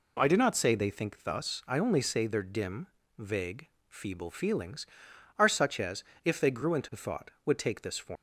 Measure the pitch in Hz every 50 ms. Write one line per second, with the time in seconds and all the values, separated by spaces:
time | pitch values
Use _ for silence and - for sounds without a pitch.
0 | _ _ _ - 127 143 175 208 262 233 - - - 127 117 101 104 101 - -
1 | 110 104 - _ _ 101 80 110 - - - - - - 123 147 208 247 202 143
2 | 120 - - 120 113 113 110 107 95 92 98 110 101 90 95 117 139 _ _ _
3 | _ _ _ - 113 98 107 98 90 87 98 127 160 _ _ _ _ _ - -
4 | - 104 92 87 87 85 - - - 202 220 147 87 87 139 - - _ - -
5 | - - - - - - _ - 214 214 - - 143 139 - - 104 87 98 -
6 | - - - - _ - - - - 139 131 120 139 165 170 139 - - - -
7 | - 107 78 - - - _ _ _ 151 143 - - 123 104 - - 95 - -
8 | - - 87 -